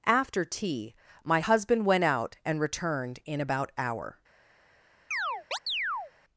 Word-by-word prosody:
After 225 -4 +4
tea, 135 - -5 0.3
my 165 +2 +4
husband 225 +4 +4
went 190 -3 +5
out 135 -8 +2
and 155 -1 -1
returned 150 -5 -2
in 150 -1 -4
about 135 -1 -1
hour. 115 -2 -4
155 Hz, 105 wpm, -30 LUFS, 135-195 Hz, 0.3 s, went